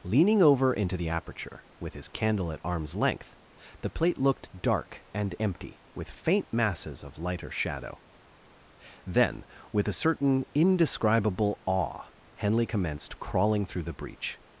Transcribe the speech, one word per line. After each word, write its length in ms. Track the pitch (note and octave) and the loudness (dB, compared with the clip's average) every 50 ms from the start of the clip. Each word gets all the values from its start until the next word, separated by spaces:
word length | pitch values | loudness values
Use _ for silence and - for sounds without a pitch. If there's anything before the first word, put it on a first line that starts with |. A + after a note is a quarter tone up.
| - | -2
Leaning 380 | F2+ G2 C3 F3 G#3 A3 G#3 | 2 4 4 6 6 6 6
over 320 | F3+ D3+ C#3+ B2 C3+ C3 - | 8 6 6 6 4 2 2
into 240 | - G2+ F2+ F#2 | 2 0 0 0
the 120 | E2 F2 D#2+ | -2 -2 -2
aperture, 580 | E2 E2 - D#2 - - - - - - - - - - | -2 -2 -4 -6 -14 -12 -12 -14 -14 -16 -20 -20 -12 -8
with 120 | F2 D#2 | -8 -8
his 140 | - D2 C#2 | -6 -8 -12
candle 460 | - - - A2+ A2 G#2+ G2 F2+ E2 | -10 -6 -2 0 0 2 0 0 -2
at 80 | D#2 - | -4 -4
arm's 320 | - F2 F2 E2 D#2 D2 E2 | -4 -4 -2 -2 -4 -4 -2
length, 400 | G2+ B2+ C3+ - - - - - - - - - - - - - - | -2 0 0 -2 -4 -10 -20 -20 -20 -20 -20 -20 -20 -20 -20 -16 -8
the 100 | - G2 | -8 -6
plate 260 | - - D#3+ F3+ - | -2 0 0 0 0
looked 460 | - C3 C#3 C3 - - - - F2+ | 2 2 0 0 0 -6 -18 -14 -4
dark 420 | - B2+ A2 E2+ - - - - - - | 0 0 0 0 -2 -6 -16 -20 -18 -8
and 220 | - G#2 G#2 G2 - - | -4 -2 -2 -2 -2 0
empty, 400 | A2 G#2 F2 - - - - - - - - | -2 -2 -2 -4 -10 -12 -12 -16 -20 -12 -8
with 140 | - E2+ - | -8 -8 -8
faint 380 | - - - D#3+ F#3 G#3 - - | -10 -4 0 2 2 2 0 -2
masses 500 | - A#2 A#2 G#2 F2 - - D#2+ C#2 - | 0 0 0 0 0 -4 -6 -8 -8 -10
of 160 | - C#2+ - - | -12 -12 -10 -6
lighter 320 | E2 F2+ F#2 E2+ D#2+ C#2 | -4 -4 -4 -4 -6 -8
shadow. 500 | - - - F2 D2 C2+ B1 G1+ G1+ - - - - - - - - - - - - - - - - - - - - - - | -6 -4 -4 -4 -4 -6 -8 -10 -12 -14 -18 -20 -20 -20 -20 -20 -20 -20 -20 -20 -20 -20 -20 -20 -20 -20 -20 -20 -20 -14 -12
Then, 400 | F#2+ F2 B2 A#2 D2 A1 A1 - - - - - - | -2 2 2 2 2 0 -8 -14 -16 -20 -20 -14 -2
with 160 | - G#2 G2 - | 0 0 0 0
a 40 | |
certain 520 | F#2 - - D#3+ D#3+ - C#3+ C#3 C3+ C3 C3+ - - | -2 0 0 0 0 2 2 2 2 2 0 0 2
indescribable 1040 | - E3+ F#3+ F#3 E3+ E3 D3 - - - G#2+ A2 A2+ G2+ G#2+ F#2 G2 A2 G#2 G2+ - - | 4 4 4 4 4 2 0 2 0 2 2 2 4 2 0 0 2 0 0 0 -2 -2
awe, 440 | F#2+ F#2+ F#2+ D#2+ - - - - - - - - - - | -2 0 0 0 -2 -6 -12 -14 -16 -20 -20 -20 -20 -10
Henley 320 | - G#2+ G#2 A2 A#2 A#2 | -4 0 0 2 2 0
commenced 540 | - - G#2 F2+ E2 D2 D2 - - - - | 0 0 0 0 -2 -2 -4 -8 -8 -8 -10
crawling 460 | - - - F#2 G2 G#2+ G#2+ G#2 G2+ | -10 -2 0 2 2 4 2 0 0
through 200 | - - F#2 D#2 | -2 -4 -4 -4
the 100 | D#2+ D2+ | -4 -6
breach. 440 | - D2+ B1 A1 - - - - - - - - - | -6 -10 -10 -8 -10 -10 -10 -10 -12 -20 -20 -20 -20